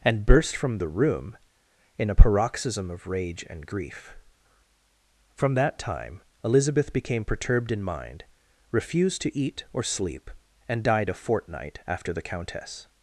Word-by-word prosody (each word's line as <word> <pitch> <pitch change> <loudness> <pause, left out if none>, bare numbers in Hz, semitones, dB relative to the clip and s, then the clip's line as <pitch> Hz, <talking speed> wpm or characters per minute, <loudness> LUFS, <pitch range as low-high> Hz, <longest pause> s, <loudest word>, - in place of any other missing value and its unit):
and 105 -2 +3
burst 130 +7 +7
from 125 -7 -1
the 90 - -2
room 75 - 0 0.6
in 110 - 0
a 100 - -1
paroxysm 105 -1 +4
of 90 +2 -12
rage 90 -2 -4
and 80 -5 -13
grief. - - -9 1.2
From 135 -1 +2
that 130 - +2
time - - -7 0.2
Elizabeth 140 +4 +4
became 120 -4 -1
perturbed 120 +2 0
in 105 -3 -1
mind, 85 -8 -7 0.5
refused 180 +2 +1
to 150 - -2
eat 140 -1 -2
or - - -1
sleep, - - -3 0.4
and 115 -1 -2
died 110 -4 +3
a 90 - -1
fortnight - - -4
after - - -3
the - - -5
countess. - - -9
115 Hz, 145 wpm, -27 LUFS, 95-135 Hz, 1.2 s, burst